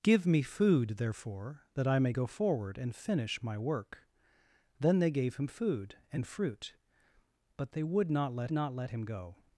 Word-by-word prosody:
Give 215 -3 +7
me 165 -4 +6
food, 130 - +3
therefore, 115 +4 -6
that 135 -1 +1
I 135 0 +5
may 130 -2 +4
go 125 +1 0
forward 125 - -1
and 125 -3 -5
finish 135 - -2
my 110 -3 -5
work." 125 -1 -4 0.7
Then 175 +6 +6
they 170 -1 +5
gave 130 -4 0
him 140 +1 -2
food, 180 - -3
and - - -3
fruit, - - -5 0.8
but 140 -1 -6
they 155 -1 -2
would 190 +2 +2
not 145 -3 +1
let 120 +3 -4
not 150 -3 0
let 125 0 -6
him 115 -2 -5
go. 95 -4 -9
135 Hz, 180 wpm, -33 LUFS, 115-155 Hz, 0.8 s, Give